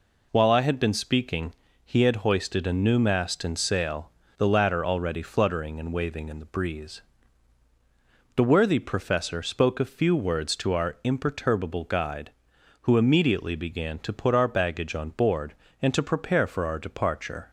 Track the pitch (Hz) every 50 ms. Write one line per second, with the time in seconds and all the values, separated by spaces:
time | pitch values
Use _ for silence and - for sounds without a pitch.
0 | _ _ _ _ _ _ - 113 110 110 117 123 127 147 143 127 123 110 101 -
1 | - _ 131 127 123 - - 82 80 80 - _ _ _ _ _ _ _ - 120
2 | 123 123 117 107 - 110 98 92 - - - 95 85 92 87 92 98 110 120 120
3 | 117 107 98 92 87 - - - - 87 82 - - - 104 92 85 78 76 76
4 | - - _ _ _ _ _ _ 107 101 104 104 104 98 90 85 80 85 92 90
5 | 87 85 80 82 82 - - 113 107 95 87 82 78 78 78 78 80 82 82 87
6 | 87 82 78 80 78 78 80 78 78 - - 92 92 87 78 76 76 78 - -
7 | _ _ _ _ _ _ _ _ _ _ _ _ _ _ _ _ _ _ _ _
8 | _ _ _ _ _ _ _ - 123 120 143 185 226 208 170 123 - - - 95
9 | - - 98 85 - - - 85 82 - - - 131 127 127 - 131 - - -
10 | 160 170 180 147 101 90 82 80 78 - - - - 98 90 85 85 85 - _
11 | - 127 131 131 - 151 - - - 131 117 98 92 82 85 87 80 - 95 87
12 | 80 76 73 73 73 - _ _ _ _ _ _ _ _ _ _ _ - 120 113
13 | 113 123 151 175 175 135 101 85 85 85 85 80 85 85 82 87 82 80 80 82
14 | - - 104 - - 127 123 123 127 120 - 95 90 87 82 - 82 78 - 80
15 | 78 78 - - 120 110 90 76 76 76 - _ _ _ _ _ - 135 - -
16 | 143 - 165 156 - - 185 165 110 87 - 95 85 80 80 78 - - _ -
17 | 104 90 76 - - - - 82 - _